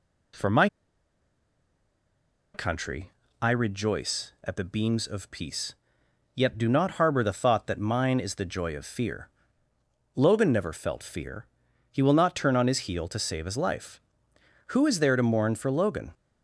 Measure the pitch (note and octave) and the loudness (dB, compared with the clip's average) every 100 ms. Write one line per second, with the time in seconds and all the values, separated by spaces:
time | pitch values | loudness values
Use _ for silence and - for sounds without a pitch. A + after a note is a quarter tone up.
0 | _ _ _ - G2+ A2+ G3+ _ _ _ | _ _ _ -4 2 4 4 _ _ _
1 | _ _ _ _ _ _ _ _ _ _ | _ _ _ _ _ _ _ _ _ _
2 | _ _ _ _ _ - - E2 - C2+ | _ _ _ _ _ -8 -6 -4 -6 -8
3 | F#2+ _ _ _ A#2 A#2+ A2+ G2 G#2+ F2 | -10 _ _ _ 0 2 0 0 -2 0
4 | - - - _ - F#2+ F#2 G#2+ A2+ A2+ | -4 -8 -10 _ -8 -6 -4 -2 0 0
5 | - G2+ - - D#2 - - - _ _ | -2 -8 -10 -12 -10 -8 -10 -12 _ _
6 | _ _ _ - B2+ G#2 A#2 C3+ F#3 - | _ _ _ 0 0 2 2 2 0 2
7 | D#3+ C3+ G#2 - B2 A2 - F2 G#2 B2 | 2 4 0 2 2 2 0 -4 -2 0
8 | C3 C3 G2 - F2+ F#2+ E2+ D2 - - | 2 0 -2 -6 -6 -4 -4 -6 -10 -6
9 | A2 A1 - _ _ _ _ _ _ _ | -6 -6 -14 _ _ _ _ _ _ _
10 | _ - D3 G#3+ G3+ A2 E2+ - - B1 | _ 4 4 6 4 2 0 -6 -6 -6
11 | - F2 C2 F#2 - _ _ _ _ - | -8 -10 -8 -12 -14 _ _ _ _ 0
12 | C3+ D3+ F3+ - C#3+ B2+ B2 C3 - F2 | 4 4 2 2 2 4 2 0 -4 -6
13 | E2 G#2+ - D#2+ E2 A2+ D#3 - - - | -4 -6 -6 -6 -6 -4 -4 -4 -10 -20
14 | _ _ _ _ _ _ - B3 D4+ F#3+ | _ _ _ _ _ _ -4 2 2 4
15 | D3 B2+ A#2+ A2+ G#2+ A2 C3+ C#3 G#3 C#3 | 2 4 4 2 2 0 -2 0 0 -2
16 | F2 - _ _ | -10 -16 _ _